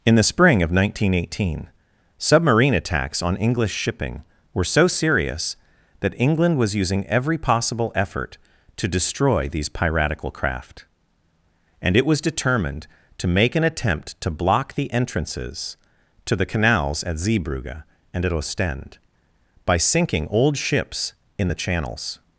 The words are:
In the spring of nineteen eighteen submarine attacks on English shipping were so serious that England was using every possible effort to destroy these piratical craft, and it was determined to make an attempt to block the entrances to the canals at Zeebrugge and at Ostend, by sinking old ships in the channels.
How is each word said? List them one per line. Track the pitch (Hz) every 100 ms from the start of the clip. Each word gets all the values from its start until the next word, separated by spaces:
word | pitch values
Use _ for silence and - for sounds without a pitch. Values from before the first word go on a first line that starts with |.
In | -
the | 113
spring | 104 - 180 113
of | 82
nineteen | 90 101 - 101
eighteen | 90 87 - 95 71 69 _ _ _ _ _
submarine | - 156 165 110 139
attacks | 95 - 78 65 -
on | 87 95
English | 113 123 107
shipping | - - - 67 60 - _ _
were | 104 87
so | 147 175
serious | - 160 120 71 69 - - _ _ _ _
that | 98 95
England | 127 160 175 151
was | 110
using | 104 90 98 65
every | 113 139 165
possible | - 117 - 113 113 -
effort | 98 - 60 - _ _ _ -
to | 98
destroy | 90 - - 139 95 69
these | 78 73
piratical | - 82 80 76 76 76
craft, | - 69 62 - - - _ _ _ _ _ _ _ _ _
and | 90 95
it | 151
was | 147
determined | 165 - 127 123 78 73 - _ _ -
to | 95
make | 90 120 165
an |
attempt | 160 165 113 78 - -
to | 95
block | 78 87 110 135
the | - 139
entrances | 120 123 - 78 - 62 - - - _ _ _ _ -
to | 87
the |
canals | 92 113 110 110 71 76
at | 90 78
Zeebrugge | 95 113 76 67 65 65 - _ _
and | 92
at | 87
Ostend, | 82 - - 90 69 - - _ _ _ _ _ _
by | - 87
sinking | - 165 175 87 76
old | 107 143 143
ships | - 131 - - - _ _ -
in | 90
the | 78
channels. | - 87 65 57 - - _